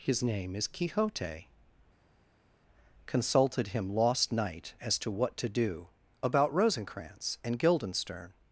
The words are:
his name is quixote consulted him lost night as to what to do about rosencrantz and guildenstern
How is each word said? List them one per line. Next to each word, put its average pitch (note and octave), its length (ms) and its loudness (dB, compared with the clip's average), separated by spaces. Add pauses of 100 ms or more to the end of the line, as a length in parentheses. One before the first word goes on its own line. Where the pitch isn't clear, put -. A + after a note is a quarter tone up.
his B2+ 200 0
name G2 320 -2
is G#2+ 120 -4
quixote D#3+ 840 -4 (1500)
consulted C3 640 2
him G2 240 -2
lost A#2 400 2
night G2 500 -4
as - 180 -2
to A#2 120 -4
what G#2+ 260 -2
to A#2+ 100 -4
do G2+ 420 -2 (340)
about C#3 280 4
rosencrantz C3 920 -2
and A#2+ 160 -2
guildenstern F#2+ 720 0 (200)